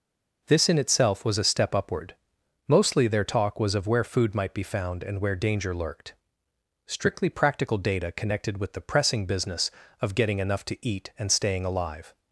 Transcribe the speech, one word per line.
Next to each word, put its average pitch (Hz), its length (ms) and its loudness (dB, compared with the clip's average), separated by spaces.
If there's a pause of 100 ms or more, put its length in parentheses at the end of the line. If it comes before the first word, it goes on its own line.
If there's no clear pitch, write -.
(480)
This - 200 6
in 170 100 4
itself 123 460 2
was 104 140 2
a 104 60 0
step - 300 2
upward. 92 420 -4 (520)
Mostly 143 400 4
their 104 160 2
talk 104 380 0
was 104 140 2
of 98 120 -2
where 117 180 2
food 113 300 0
might 98 200 -2
be 98 100 -4
found 90 380 -4
and 98 180 -6
where 98 160 0
danger 95 380 -2
lurked. 82 400 -8 (720)
Strictly - 440 -2
practical 135 480 0
data 90 340 -2
connected 104 480 -4
with 98 140 -4
the 92 80 -10
pressing 123 440 0
business 92 460 -4 (300)
of 101 160 -2
getting 104 240 2
enough 98 240 -2
to 113 200 -6
eat 101 320 -6
and 104 140 -4
staying 95 340 0
alive. 87 480 -4 (180)